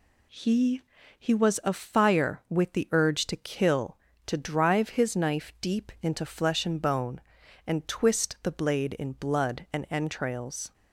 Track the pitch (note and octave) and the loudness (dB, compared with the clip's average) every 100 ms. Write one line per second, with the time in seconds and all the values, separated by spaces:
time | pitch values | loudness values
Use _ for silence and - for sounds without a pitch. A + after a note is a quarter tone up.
0 | _ _ _ - A3+ A#3 B3 B3+ _ _ | _ _ _ -4 0 2 2 -2 _ _
1 | - _ - A3 A3 G#3 - F#3 - A3+ | -20 _ 0 4 4 2 -4 -4 0 4
2 | G#3+ F3+ C3+ - _ E3+ F3+ F3+ - E3 | 6 6 2 -4 _ 0 0 0 0 2
3 | D#3 D3+ - D#3 - - F3+ C#3 A2 - | 2 0 -4 -8 -10 0 2 2 -2 -12
4 | _ _ - D#3 C3+ D#3 D#3+ G3 A3 - | _ _ -8 -6 -4 2 2 2 0 0
5 | A#3 F#3 E3 D3+ - _ F3+ G#3 - - | 0 2 0 -2 -6 _ -4 -4 -6 -4
6 | D#3+ D#3 D#3 - D#3+ D#3+ E3+ D#3+ D#3 C3+ | -4 -2 -6 -2 0 0 -2 -2 0 0
7 | B2 C3+ _ _ - - - D#3+ - - | -4 -10 _ _ -20 -16 -6 -4 -4 0
8 | A3+ A3 - - F3+ - D3+ C#3+ C#3 - | 2 2 -4 -4 -6 -2 -2 0 -2 -6
9 | C#3 C3 C#3+ D3 C3 B2 - D3+ C#3 D3+ | -8 -6 -2 0 -2 -4 -8 -8 -4 -4
10 | D3+ - C3 B2 B2 - - _ _ | -4 -4 -6 -6 -8 -12 -14 _ _